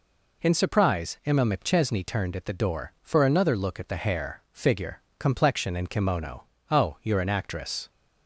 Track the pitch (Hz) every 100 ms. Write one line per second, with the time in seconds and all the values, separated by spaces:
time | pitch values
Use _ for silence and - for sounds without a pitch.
0 | _ _ _ _ 165 170 190 220 175 90
1 | 82 - - 143 120 98 - 180 143 104
2 | - 113 90 90 - 92 101 80 - _
3 | - 160 135 156 180 110 95 - - 87
4 | 110 85 71 - _ - 143 95 87 -
5 | _ _ 139 127 147 - 98 90 87 110
6 | 95 87 76 62 _ _ _ 151 92 -
7 | 110 101 92 101 - 80 - - - _
8 | _ _